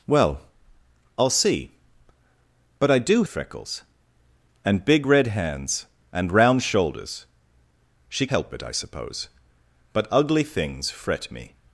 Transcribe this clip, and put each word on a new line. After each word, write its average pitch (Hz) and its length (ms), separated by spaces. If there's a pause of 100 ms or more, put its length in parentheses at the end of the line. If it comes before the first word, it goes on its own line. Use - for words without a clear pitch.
"Well, 117 340 (760)
I'll 127 120
see. 117 420 (1080)
But 143 120
I 131 80
do 202 280
freckles - 560 (800)
and 98 220
big 147 200
red 135 240
hands, 78 580 (260)
and 90 200
round 120 300
shoulders. 76 640 (800)
She - 180
help 101 280
it, 60 80
I 60 100
suppose, - 580 (640)
but 107 180
ugly 151 320
things 69 460
fret - 420
me." 60 240 (180)